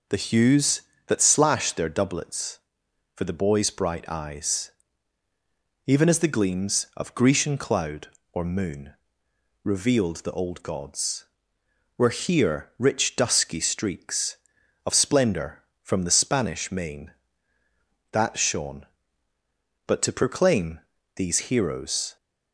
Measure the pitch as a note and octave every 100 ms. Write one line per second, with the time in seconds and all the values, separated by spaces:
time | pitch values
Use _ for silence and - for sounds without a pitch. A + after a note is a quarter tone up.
0 | _ G2 - A2+ A#2+ C#3+ C#3 - _ _
1 | - G#2 - - D#3 A#2 - - E2 D#2
2 | G2 F2 - - - - _ _ _ _
3 | _ - F#2 D#2+ G2 G#2+ G#2+ - F2+ E2
4 | - E2 D2+ D2 - - - _ _ _
5 | _ _ _ _ _ _ _ _ - C#3
6 | D#3+ E3 E3 A2 F#2+ F#2 G2 - - -
7 | - - B2 C#3 D3+ C#3 - G2+ D#2 D2+
8 | - _ _ F2+ E2+ F#2 F2+ C#2+ C#2+ -
9 | _ _ _ _ _ _ G#2 G2 A2 B2
10 | F2 E2 - F2+ F#2 F2 - D2+ C#2+ -
11 | - - _ _ _ _ _ _ _ -
12 | A#2+ - - E3+ G2 D2 - - B2 -
13 | - - A#2+ - - E2 - - G#2+ E2
14 | - - - - _ _ _ _ - -
15 | - C#3+ A#2+ E2+ C#2+ - _ _ - G2
16 | F2 - - C#3 G#2 D#2+ - F#2 E2 D2
17 | C#2+ _ _ _ _ _ _ _ _ _
18 | _ A2 A2+ - - F#2 C#2+ C#2 - _
19 | _ _ _ _ _ _ _ _ - G#2
20 | - - C3+ - F#3 C3 E2 D#2+ _ _
21 | _ - F#2 - - B2 E2+ C2 C#2 -
22 | - - _ _ _